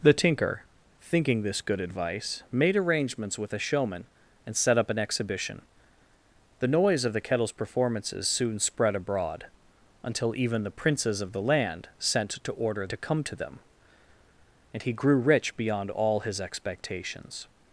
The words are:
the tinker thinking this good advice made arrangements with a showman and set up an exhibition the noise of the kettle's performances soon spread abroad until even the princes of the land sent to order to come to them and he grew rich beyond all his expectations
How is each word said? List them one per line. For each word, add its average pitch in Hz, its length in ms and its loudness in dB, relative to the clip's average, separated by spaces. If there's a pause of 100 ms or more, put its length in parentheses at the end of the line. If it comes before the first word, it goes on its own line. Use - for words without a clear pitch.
the 151 100 10
tinker - 480 2 (460)
thinking 135 360 2
this 101 180 -2
good 98 180 -2
advice 90 640 -6 (100)
made 160 240 2
arrangements 151 640 0
with 107 160 -6
a 104 60 -4
showman 113 460 -2 (420)
and 113 100 -6
set 120 220 6
up 110 100 0
an 110 80 0
exhibition 104 640 -4 (960)
the 127 80 0
noise 160 380 4
of 110 80 0
the 107 80 0
kettle's 117 300 0
performances 107 760 -2
soon 113 320 0
spread 107 360 2
abroad 90 480 -2 (600)
until 117 320 -2
even 117 280 0
the 101 80 -4
princes 120 500 0
of 95 120 -6
the 98 80 -4
land 107 480 0 (100)
sent - 440 -2
to - 100 -6
order 104 340 -2
to 110 80 -6
come 156 280 -2
to - 120 -6
them - 240 -10 (1120)
and 110 100 -6
he 120 100 0
grew 139 240 4
rich 131 400 2
beyond 101 340 -2
all 107 300 2
his 101 180 -4
expectations - 1080 -8 (240)